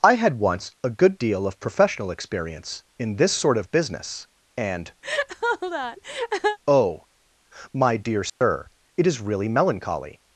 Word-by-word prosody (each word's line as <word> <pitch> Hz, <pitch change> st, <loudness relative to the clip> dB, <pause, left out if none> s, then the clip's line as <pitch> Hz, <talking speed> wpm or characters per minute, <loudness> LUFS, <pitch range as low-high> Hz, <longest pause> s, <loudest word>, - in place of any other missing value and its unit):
I 240 Hz, -, +10 dB
had 220 Hz, -, +2 dB
once 95 Hz, -2 st, 0 dB
a 130 Hz, -, +1 dB
good 185 Hz, -, +4 dB
deal 100 Hz, -4 st, 0 dB
of 95 Hz, 0 st, -5 dB
professional 195 Hz, -, +2 dB
experience 80 Hz, -2 st, -7 dB
in 110 Hz, -4 st, -4 dB
this -, -, +5 dB
sort -, -, +3 dB
of -, -, -4 dB
business; -, -, -2 dB, 0.3 s
and, 90 Hz, -4 st, -4 dB, 1.7 s
oh! 480 Hz, -2 st, +4 dB, 0.7 s
my 130 Hz, -4 st, +3 dB
dear 105 Hz, -1 st, -2 dB
Sir, 85 Hz, -, 0 dB, 0.3 s
it 175 Hz, -, +5 dB
is 140 Hz, -, +2 dB
really 105 Hz, 0 st, -2 dB
melancholy!' 115 Hz, -, 0 dB
110 Hz, 135 wpm, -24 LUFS, 95-135 Hz, 1.7 s, I